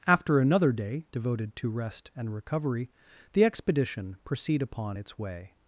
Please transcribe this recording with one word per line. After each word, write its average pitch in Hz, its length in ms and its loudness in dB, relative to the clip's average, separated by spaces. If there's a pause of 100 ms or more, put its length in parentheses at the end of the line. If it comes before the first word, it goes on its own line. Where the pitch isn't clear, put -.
After 175 320 4
another 147 320 4
day 113 400 -4
devoted 113 460 -4
to 120 120 -4
rest 113 460 -8
and 113 180 -6
recovery, 123 560 -4 (440)
the 202 120 8
expedition 127 800 -2
proceed 147 380 -2
upon 107 360 -6
its - 240 -12
way. 95 360 -10 (120)